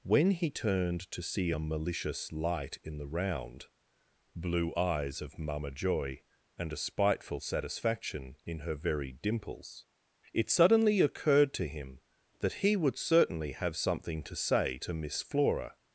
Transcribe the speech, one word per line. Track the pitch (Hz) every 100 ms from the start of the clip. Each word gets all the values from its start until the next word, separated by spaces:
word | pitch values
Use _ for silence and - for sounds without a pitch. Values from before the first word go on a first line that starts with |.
When | - 113 185
he | 180 156
turned | - 110 95 90 87 -
to | -
see | - - 87
a | 78
malicious | 78 78 80 85 78 71 -
light | 78 80 82 69 -
in | 80 76
the | 71
round, | 82 95 73 60 62 - _ _ _ _ _ _
blue | - 87 85 85 82
eyes | 90 76 71 69
of | 73 -
Mama | 76 73 73
Joy | 69 92 85 69 67 _ _ _ -
and | 82
a | 71
spiteful | - - 101 - - 71
satisfaction | - 82 69 - 113 113 - 73 65 69 -
in | 80
her | 78 76
very | 82 76 69
dimples, | 65 104 113 - 57 - - - _ _ _ _
it | - -
suddenly | - 175 220 220 208
occurred | 151 - 156 143 143
to | - 80
him | 76 67 67 _ _ _ _
that | 95
he | - 202 208
would | 151 -
certainly | - 165 - 82 76
have | - 90 85
something | - 85 - 80
to | - 90
say | - 123 76 64
to | -
Miss | 82 78 -
Flora. | - 143 135 76 60 - _